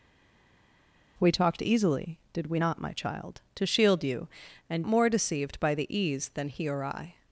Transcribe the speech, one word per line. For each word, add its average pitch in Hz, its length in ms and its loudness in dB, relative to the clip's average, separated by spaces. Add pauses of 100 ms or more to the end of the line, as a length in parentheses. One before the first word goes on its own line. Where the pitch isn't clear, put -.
(1200)
"We 175 120 6
talked 175 320 0
easily, 175 560 2 (140)
did 165 140 -4
we 160 120 -2
not, 165 240 0
my 151 100 -6
child, - 500 -8 (140)
to - 100 -2
shield 202 380 4
you, 131 240 -4 (420)
and 165 180 -2
more 233 220 4
deceived 156 500 -2
by 151 160 0
the 147 200 -4
ease 156 400 -2
than 143 140 -4
he 151 200 -6
or 139 160 -4
I. 151 320 -8 (140)